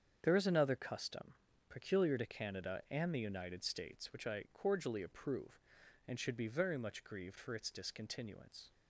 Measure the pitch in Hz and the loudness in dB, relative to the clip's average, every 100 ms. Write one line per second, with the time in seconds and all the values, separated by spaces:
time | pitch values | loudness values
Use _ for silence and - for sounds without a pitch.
0 | _ _ - 190 190 165 139 131 - 107 | _ _ 4 6 6 6 6 4 -2 -4
1 | - - - - _ _ _ - - 190 | -6 -8 -12 -18 _ _ _ -12 2 6
2 | 170 127 113 - 104 95 92 95 - 143 | 6 4 0 -2 -2 -2 -2 -4 -2 0
3 | 175 143 107 98 90 90 - - 80 - | 2 0 0 -2 -4 -4 -4 -4 -6 -8
4 | - - 117 104 - - 196 196 143 107 | -10 -4 -4 -4 -6 -2 0 2 0 -2
5 | 87 - - 117 - - _ - - - | -4 -6 -2 -2 -4 -16 _ -20 -20 -18
6 | - 123 - 120 110 131 185 147 107 - | -6 -2 -2 0 -2 2 2 2 -2 -6
7 | - 104 90 - - 113 - - - - | -10 -8 -8 -8 -6 -4 -4 -4 -6 -6
8 | 107 - 113 90 - - - _ | -6 -4 -6 -8 -14 -16 -16 _